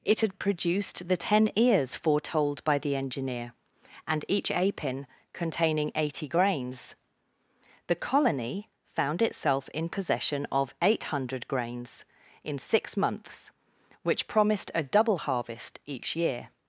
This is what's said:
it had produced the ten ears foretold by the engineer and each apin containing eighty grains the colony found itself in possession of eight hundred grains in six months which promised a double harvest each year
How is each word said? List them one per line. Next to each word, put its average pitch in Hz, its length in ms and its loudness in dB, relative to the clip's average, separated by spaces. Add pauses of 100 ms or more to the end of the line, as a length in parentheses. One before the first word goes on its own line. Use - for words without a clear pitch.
it 214 180 2
had 208 180 0
produced 185 720 -2
the 180 80 4
ten 214 380 4
ears 208 400 4
foretold 147 680 0
by 147 140 2
the 139 180 -2
engineer 131 560 -4 (560)
and 151 220 0
each - 200 0
apin 151 560 -2 (280)
containing 156 600 0
eighty 151 320 -2
grains 139 720 -2 (920)
the 170 80 2
colony 175 760 2 (160)
found 156 360 0
itself 139 520 0
in 165 160 -2
possession 143 600 -2
of 135 320 0
eight - 300 2
hundred 131 360 -2
grains 120 580 -4 (400)
in 143 120 -4
six - 380 0
months - 560 -4 (500)
which - 260 0
promised 208 460 2
a 160 100 0
double 208 340 4
harvest 120 680 -4
each - 300 -6
year 131 340 -2 (180)